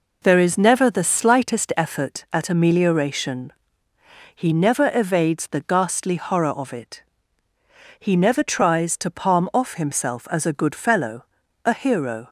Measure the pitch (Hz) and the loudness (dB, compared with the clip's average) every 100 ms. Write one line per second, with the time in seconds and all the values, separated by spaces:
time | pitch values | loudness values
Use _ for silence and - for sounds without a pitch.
0 | _ _ 202 180 175 175 208 254 254 190 | _ _ 4 4 4 4 4 6 4 2
1 | 170 - 226 254 233 226 - - 160 - | -2 0 4 4 2 -4 -2 -2 -4 -4
2 | 139 - - 165 156 170 170 170 175 165 | -6 -8 -6 -4 0 2 4 4 2 0
3 | 143 - - 127 127 _ _ _ _ _ | -2 -4 -6 -8 -12 _ _ _ _ _
4 | _ - - _ 175 160 196 247 285 - | _ -20 -20 _ 0 2 2 2 2 2
5 | 190 180 160 165 - 147 - 185 180 - | 0 2 0 -2 -4 -8 -2 0 0 -4
6 | 190 175 - 185 156 139 131 120 113 - | -4 -6 -2 -2 0 -4 -8 -12 -14 -20
7 | _ _ _ _ _ _ _ _ - _ | _ _ _ _ _ _ _ _ -20 _
8 | - 180 190 254 294 - 185 165 170 - | 0 2 2 2 -2 0 0 2 -2 -6
9 | 170 - 196 175 175 247 254 - 147 - | -8 -4 0 2 2 -2 -4 -6 -4 -4
10 | 131 120 - 160 170 143 151 - - 220 | -6 -8 -6 -4 -4 -2 -4 -2 0 0
11 | 117 117 _ _ _ _ 226 226 269 214 | -2 -10 _ _ _ _ -4 -2 -2 -2
12 | 131 113 120 | -2 -6 -10